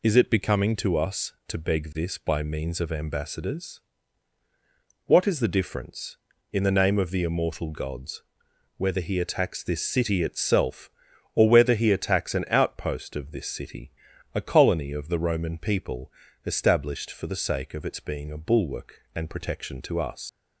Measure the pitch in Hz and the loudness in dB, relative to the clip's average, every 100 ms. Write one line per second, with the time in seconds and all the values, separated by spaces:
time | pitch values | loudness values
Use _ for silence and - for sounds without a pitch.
0 | 113 113 120 110 - 101 101 110 101 80 | 6 4 6 0 2 2 2 0 0 2
1 | 82 - - _ - 85 82 80 76 80 | 0 -4 -10 _ -10 -6 0 -2 -2 -4
2 | 80 - - 76 76 76 80 85 80 78 | -6 -4 -2 0 0 -2 -4 -2 -4 -4
3 | 76 71 73 - 82 160 - - _ _ | -4 -6 -6 -6 -6 -6 -10 -20 _ _
4 | _ _ _ _ _ _ _ _ _ _ | _ _ _ _ _ _ _ _ _ _
5 | - 160 202 156 113 95 90 64 - - | 4 6 6 0 2 2 0 -6 -10 -12
6 | - - _ _ _ 101 98 95 95 101 | -16 -16 _ _ _ 0 2 4 4 4
7 | 90 92 85 85 82 - 80 73 67 65 | 0 0 0 0 -2 -2 -8 -6 -6 -6
8 | 65 - _ _ _ _ _ _ 95 92 | -12 -16 _ _ _ _ _ _ -2 -2
9 | 85 90 87 - 90 - - 85 - 127 | -2 -2 -2 -2 -4 -4 -4 -4 0 0
10 | 117 95 80 - - 110 67 - - _ | 2 0 0 -4 2 2 2 -4 -20 _
11 | _ _ _ - 110 117 120 107 110 95 | _ _ _ 4 8 8 8 4 2 2
12 | - 92 - 92 90 123 131 - 82 67 | 2 0 0 -4 0 2 0 -2 -4 -4
13 | - 76 69 73 - - 67 58 58 _ | -6 -8 -6 -10 -8 -10 -10 -10 -14 _
14 | - - - - - 160 131 82 71 73 | -20 -20 -8 -8 2 6 6 4 -2 -6
15 | 76 85 85 82 82 85 - 101 - 62 | -2 0 0 0 -2 -4 -2 -2 -2 -8
16 | 65 _ - _ - - - 85 71 71 | -10 _ -20 _ -6 0 2 2 0 -8
17 | - - 80 92 - 69 69 78 80 - | -10 -10 -8 -6 -4 -4 -4 -8 -8 -8
18 | - 73 73 76 78 117 82 62 - - | -8 -8 -6 -8 0 2 2 -6 -10 -20
19 | _ 82 80 82 - 76 - 67 - 85 | _ -8 -6 -6 -6 -8 -8 -10 -4 -4
20 | 69 - - _ _ _ | -4 -8 -16 _ _ _